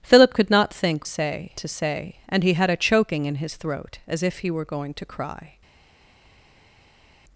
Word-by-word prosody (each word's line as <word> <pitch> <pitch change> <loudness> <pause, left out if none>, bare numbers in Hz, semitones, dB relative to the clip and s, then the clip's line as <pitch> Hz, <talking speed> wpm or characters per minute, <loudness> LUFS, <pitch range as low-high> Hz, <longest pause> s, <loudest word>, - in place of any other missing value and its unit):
Philip 255 -1 +9
could 220 -5 +2
not 205 0 +5
think 165 -6 -2
say 160 +3 -5
to 165 - -8
say, 155 +3 -5
and 190 -1 +1
he 185 0 +5
had 185 +2 +2
a 175 - +3
choking 175 -6 +2
in 145 0 -3
his 155 +2 -7
throat 150 -4 -8
as 165 +2 -4
if 180 - -2
he 185 -3 -3
were 160 -1 -5
going 145 -1 -7
to - - -11
cry. - - -11
170 Hz, 180 wpm, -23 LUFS, 155-190 Hz, -, Philip